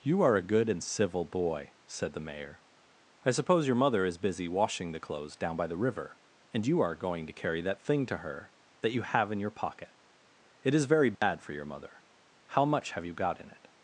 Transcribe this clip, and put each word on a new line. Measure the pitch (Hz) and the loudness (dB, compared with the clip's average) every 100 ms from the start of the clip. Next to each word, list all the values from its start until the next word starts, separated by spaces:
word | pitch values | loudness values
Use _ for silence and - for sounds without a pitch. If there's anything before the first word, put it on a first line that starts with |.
"You | 135 185 | 2 4
are | 156 | 6
a | 104 | 6
good | 90 107 113 | 4 2 4
and | 87 | 0
civil | - - 101 90 | -4 0 0 0
boy," | 82 92 87 76 69 _ | -4 -2 -2 -2 -8 _
said | - - 80 | -16 -8 -6
the | 78 | -6
mayor. | 78 73 71 73 _ _ _ _ _ _ 135 | -10 -10 -12 -16 _ _ _ _ _ _ 0
"I | |
suppose | 123 139 180 139 | 0 4 4 4
your | 123 | 4
mother | 139 110 92 | 4 4 2
is | 85 | 0
busy | 101 87 87 | -2 -2 -2
washing | 92 107 - 87 | 0 0 -2 -6
the | 80 | -8
clothes | - 76 73 - | -8 -8 -8 -6
down | 90 82 | -4 -2
by | 82 | -4
the | 85 | -2
river, | 127 98 73 - _ _ _ | -2 -4 -12 -16 _ _ _
and | 117 110 | -2 2
you | 165 | 2
are | 92 78 | 2 0
going | 92 85 78 | -4 -4 -6
to | |
carry | - 90 82 | -6 -2 -2
that | 87 98 | -2 -4
thing | - 147 127 | -2 0 0
to | 87 | -4
her | 80 71 - _ _ _ | -6 -10 -14 _ _ _
that | 117 | -2
you | 120 | -2
have | 107 120 104 | 0 2 2
in | 104 | -2
your | 104 | -4
pocket. | - 80 - - _ _ _ _ _ _ _ | -4 -6 -6 -20 _ _ _ _ _ _ _
It | 131 | 0
is | 151 135 | 2 4
very | 156 131 | 4 4
bad | 101 101 80 | 2 0 0
for | - | -8
your | 73 73 | -10 -10
mother. | 71 - - _ _ _ _ _ | -12 -14 -20 _ _ _ _ _
How | - | 2
much | 143 143 - | 2 2 -2
have | - | -8
you | 85 | -8
got | 85 92 80 | -4 -2 -2
in | - | -10
it?" | - - _ | -20 -20 _